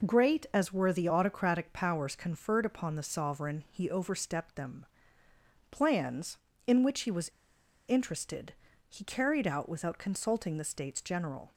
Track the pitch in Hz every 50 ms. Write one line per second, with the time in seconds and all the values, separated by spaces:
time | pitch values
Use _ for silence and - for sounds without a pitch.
0 | 214 175 226 240 247 285 311 302 - - - 202 185 - 190 190 190 185 180 180
1 | 170 170 165 175 185 202 - - - 180 170 175 170 - - - 190 175 170 156
2 | 143 139 - - - 175 160 - - - 214 226 220 214 - - - 165 151 151
3 | 147 - - 170 151 143 143 143 147 147 147 156 147 - - - 180 - - 190
4 | 175 - 190 - - - 170 165 - - _ - 139 131 120 127 - _ _ _
5 | _ _ _ _ _ - _ _ _ _ _ _ _ _ - - 285 320 277 185
6 | 135 127 123 135 170 - - _ _ _ _ _ _ - 247 254 254 277 269 -
7 | - 240 190 175 165 - _ _ _ _ _ _ _ _ _ _ _ - 247 262
8 | 247 - 165 - - - - 135 - - - _ - - _ _ _ _ - -
9 | 196 - - 240 254 285 311 294 226 180 139 143 127 - 165 156 - 170 - -
10 | - 196 190 - - 220 226 226 - 185 156 156 151 - - - 139 139 - -
11 | - - 180 175 170 151 135 - - - _